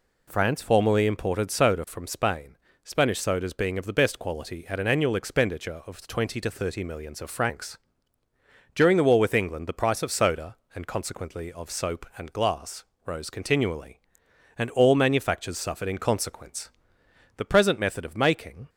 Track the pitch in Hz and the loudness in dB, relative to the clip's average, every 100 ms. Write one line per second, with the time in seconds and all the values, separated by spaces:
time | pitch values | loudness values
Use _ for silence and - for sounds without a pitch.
0 | _ _ _ 104 101 151 - 110 107 104 | _ _ _ 0 0 0 4 4 6 4
1 | 107 104 98 90 101 - 131 87 - - | 2 0 -2 -2 -2 2 2 2 -4 -10
2 | 87 - 110 82 71 _ _ _ - - | -12 -2 -2 -2 -10 _ _ _ -8 0
3 | 135 95 - 92 92 - 98 92 92 107 | 0 0 0 -2 -2 -2 -2 -2 -2 0
4 | 131 - 95 78 - 85 - 98 104 143 | 0 0 -6 -6 -8 -12 -8 -2 2 2
5 | 147 104 - - 113 80 - 82 - 92 | 2 0 0 0 0 -2 -8 -12 -14 -16
6 | - - 113 117 107 - 92 101 87 78 | -8 -4 -4 -4 -6 -4 -4 -4 -8 -8
7 | 78 76 80 - 117 - - - _ _ | -12 -12 -12 -2 -2 -2 -14 -18 _ _
8 | _ _ _ _ _ _ _ - 160 185 | _ _ _ _ _ _ _ 2 4 6
9 | 139 117 107 113 90 78 82 - 113 110 | 6 6 6 2 0 -6 -8 -2 0 0
10 | - - 101 80 80 - _ 98 87 - | -4 2 2 2 -8 -16 _ -14 -6 -6
11 | - - 85 85 85 85 82 - 87 85 | -6 -10 -10 -10 -12 -12 -10 -6 -4 -6
12 | - - 85 104 110 73 73 - _ _ | -10 -14 -10 -2 0 -2 -10 -16 _ _
13 | - 82 78 - - 143 110 78 67 - | -10 -8 -8 -10 0 2 2 -2 -12 -20
14 | _ _ _ _ _ - 113 - 127 139 | _ _ _ _ _ -6 -2 6 6 8
15 | 131 139 - 82 - 85 - 85 98 95 | 4 2 0 -4 -6 -6 -6 -4 -4 -2
16 | - 107 - - - - - _ _ _ | 0 0 -2 -10 -16 -14 -16 _ _ _
17 | _ _ _ - 104 202 202 120 101 - | _ _ _ -10 4 6 6 2 -2 -2
18 | 78 107 143 156 - 76 135 | -8 0 2 2 -6 -16 -18